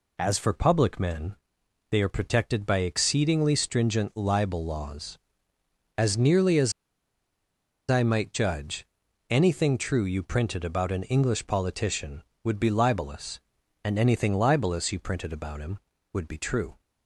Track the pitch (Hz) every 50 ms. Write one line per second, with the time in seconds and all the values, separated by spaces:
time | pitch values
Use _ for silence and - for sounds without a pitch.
0 | _ _ _ - 90 98 101 - - 113 101 _ - 156 180 170 127 101 - -
1 | 98 87 82 76 80 95 104 _ _ _ _ _ _ _ _ _ _ _ 110 107
2 | 101 95 - - 104 - - 117 107 _ 123 107 104 - 101 95 92 87 - -
3 | - - - 139 147 156 165 156 151 151 147 139 - - - 123 113 113 104 110
4 | 104 95 _ 107 101 98 101 101 104 95 90 85 80 82 78 76 76 - 73 73
5 | - - - _ _ _ _ _ _ _ _ _ _ _ _ _ _ _ _ -
6 | 113 107 98 113 123 139 170 190 190 185 170 151 135 113 - _ _ _ _ _
7 | _ _ _ _ _ _ _ _ _ _ _ _ _ _ _ _ _ - 127 127
8 | 120 117 113 110 101 - - - 113 95 85 73 71 78 - - - _ _ _
9 | _ _ _ _ _ _ 113 131 175 185 156 - 165 147 135 117 - - - 120
10 | 101 95 92 95 90 - - 120 120 107 - 92 85 85 82 92 92 92 95 92
11 | 95 - 131 139 135 127 110 - - - 107 98 92 92 - - 107 95 - -
12 | - 73 71 82 - _ _ _ _ 113 110 101 117 113 104 107 117 127 120 92
13 | 76 71 71 - - - - - _ _ _ _ _ _ _ _ - 104 104 101
14 | 117 123 117 - - 104 98 98 110 131 156 151 110 92 87 85 - - 101 87
15 | _ - 95 87 - 82 82 76 80 78 76 73 73 82 98 - _ _ _ _
16 | _ _ - 98 82 - 80 78 - - - 120 87 - - _ _ _ _ _
17 | _